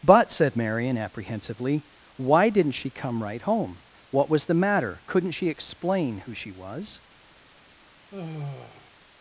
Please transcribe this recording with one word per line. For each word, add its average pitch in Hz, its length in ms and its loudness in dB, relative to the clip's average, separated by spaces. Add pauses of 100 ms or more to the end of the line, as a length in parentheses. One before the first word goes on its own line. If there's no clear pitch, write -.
"But," 208 280 8
said 143 240 2
Marion, 117 420 0
apprehensively, 117 880 -4 (300)
"why 156 340 4
didn't 190 220 4
she - 180 -6
come 120 320 -4
right 107 200 -6
home? 156 420 -2 (260)
What 139 220 2
was 151 160 2
the 170 80 4
matter 175 500 2
couldn't 180 280 0
she - 140 -2
explain 160 760 -2
who 113 140 -12
she 101 180 -10
was?" 98 500 -12 (2250)